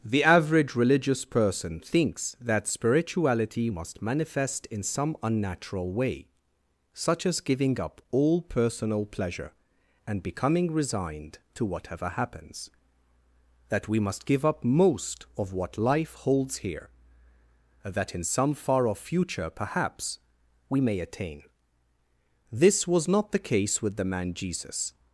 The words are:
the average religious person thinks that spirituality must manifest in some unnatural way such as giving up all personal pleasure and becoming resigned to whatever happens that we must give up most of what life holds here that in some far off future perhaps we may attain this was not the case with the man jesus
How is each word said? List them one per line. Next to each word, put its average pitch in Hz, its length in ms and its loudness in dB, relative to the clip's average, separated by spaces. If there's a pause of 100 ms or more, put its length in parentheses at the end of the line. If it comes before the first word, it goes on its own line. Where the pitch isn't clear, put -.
the 131 200 2
average 156 500 6
religious 131 520 4
person 92 540 0
thinks - 640 0
that 110 260 0
spirituality 120 1000 0
must 82 340 -8
manifest 139 680 -2
in 104 140 -6
some 147 400 -2
unnatural 98 680 -2
way 101 360 -2 (680)
such - 320 -2
as 180 160 0
giving 135 400 0
up - 280 -8
all 151 320 2
personal 113 640 0
pleasure - 460 -6 (560)
and 101 160 -4
becoming 160 480 0
resigned 92 680 -4 (160)
to 120 100 -2
whatever 90 440 -6
happens 87 600 -8 (960)
that 104 220 -2
we 110 100 2
must 101 260 -2
give 139 200 2
up 156 180 0
most 139 600 2 (120)
of 98 140 -4
what 90 260 -4
life 143 360 0
holds 135 460 0
here 85 300 -8 (960)
that 98 320 -4
in 87 80 -4
some 139 300 0
far 131 340 2
off 104 120 -2
future 165 500 -2
perhaps - 680 -6 (500)
we 139 100 2
may 107 220 2
attain 80 420 -8 (1120)
this 170 340 4
was 175 220 2
not 202 240 2
the 202 120 -2
case 104 360 0
with 104 160 -2
the 95 80 0
man 90 280 -2
jesus - 600 -8 (200)